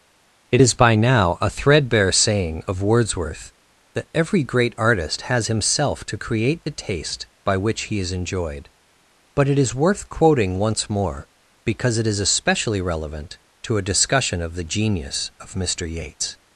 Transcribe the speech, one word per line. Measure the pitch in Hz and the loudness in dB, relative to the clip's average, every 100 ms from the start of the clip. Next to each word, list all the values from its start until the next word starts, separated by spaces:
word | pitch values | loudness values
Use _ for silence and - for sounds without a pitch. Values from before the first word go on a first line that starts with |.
| _ _ _ _ _ | _ _ _ _ _
It | 123 | 4
is | 127 | 4
by | - 120 | 6 4
now | 110 117 127 87 87 | 6 4 4 4 2
a | 104 | -2
threadbare | - 139 151 127 117 95 | 0 4 4 4 2 4
saying | - - 104 85 80 - | 2 2 0 -2 -4 -6
of | 92 | -2
Wordsworth | 101 117 113 - 80 - - _ _ _ _ | 2 2 2 -4 -6 -8 -16 _ _ _ _
that | - - | -10 -4
every | 165 165 196 | -2 0 0
great | 127 123 120 - | 2 0 0 2
artist | 113 107 78 - | 2 2 -2 -6
has | - 123 107 | -2 -2 0
himself | 110 - - 139 - | -2 0 0 0 -2
to | - 107 | -8 -10
create | - 113 117 165 | -4 0 0 -2
the | 160 | -6
taste | 147 - 87 - - - _ | -8 -6 -6 -6 -10 -14 _
by | - 98 | 0 0
which | 107 107 - | 0 -2 -4
he | 104 | -4
is | 90 | -4
enjoyed, | 90 87 92 85 73 - _ _ _ _ _ _ | -4 -4 -4 -4 -8 -14 _ _ _ _ _ _
but | - 139 | 0 2
it | 139 | 2
is | 123 | 2
worth | 123 165 202 - | 2 0 0 -6
quoting | - 160 143 95 92 | 4 4 6 2 2
once | 107 107 - | 0 -2 -2
more | 101 95 69 - _ _ _ | -2 -2 -4 -14 _ _ _
because | - 104 123 113 | -6 -2 -2 0
it | 110 | 0
is | 101 | 0
especially | 95 - - 190 - 101 | 0 0 0 0 0 -2
relevant | 90 80 78 73 78 - _ _ | -2 -4 -6 -10 -12 -18 _ _
to | - 107 | -2 -2
a | |
discussion | 98 92 - 139 - 90 | 0 0 2 2 0 -4
of | 85 | -4
the | 85 | -6
genius | 80 104 110 92 67 - - _ | -4 -2 0 0 -4 -8 -8 _
of | - 98 | -10 -6
Mister | 90 - | -4 -4
Yeats. | 85 82 78 - - - _ | -6 -8 -10 -8 -8 -8 _